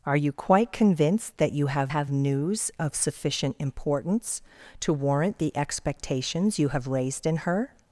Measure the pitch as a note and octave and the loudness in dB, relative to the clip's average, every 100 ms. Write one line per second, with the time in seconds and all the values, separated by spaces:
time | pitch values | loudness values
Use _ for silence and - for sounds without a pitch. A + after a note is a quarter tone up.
0 | - C#3+ D3 - - F#3+ A#3 - G#3+ E3 | 2 2 2 -2 4 4 4 4 4 6
1 | D3+ G#3+ - - D3+ D3 C#3+ C#3+ C3+ D#3 | 4 2 -2 -2 0 2 0 0 0 -2
2 | C#3 C#3 C#3 C#3 D#3 G#3+ - - D#3 - | 0 0 2 0 0 -2 -6 -4 -4 -2
3 | - - D3+ - C#3 - C#3+ - D3+ C#3+ | -4 -2 -4 -2 -4 -2 -6 -4 -2 -2
4 | E3+ A3 - - - - - - - D3 | 0 -2 -2 -10 -12 -20 -20 -6 -2 0
5 | C#3 C#3 F3+ - D#3 C#3+ D3 - - C#3+ | 2 2 0 0 -2 -2 -4 -4 -6 -6
6 | - C3 B2+ E3 G#3 G#3 C#3+ C#3+ B2+ C3 | -4 -4 -2 0 0 2 0 0 -2 -2
7 | C3 - D#3+ D#3+ - F#3 C4 _ _ | -2 -2 -2 -2 0 -2 -2 _ _